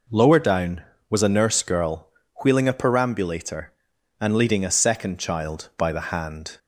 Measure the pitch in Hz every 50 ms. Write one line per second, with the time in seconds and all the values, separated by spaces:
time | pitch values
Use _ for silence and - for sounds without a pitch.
0 | _ _ 113 107 117 139 165 156 - 107 95 90 90 87 87 85 - _ _ _
1 | _ _ 107 101 107 101 101 107 110 110 - - - - 92 87 85 80 80 78
2 | - _ _ _ _ _ _ - - 135 131 131 131 131 127 - - 131 123 123
3 | 127 123 113 98 95 85 85 85 - - - 78 78 - _ _ _ _ _ _
4 | _ _ _ _ 110 107 107 110 120 113 110 98 95 90 - - - 117 113 -
5 | - 101 90 90 - - 87 80 78 78 78 78 - - _ - 85 82 78 80
6 | - - - 85 80 78 78 78 80 - - _ _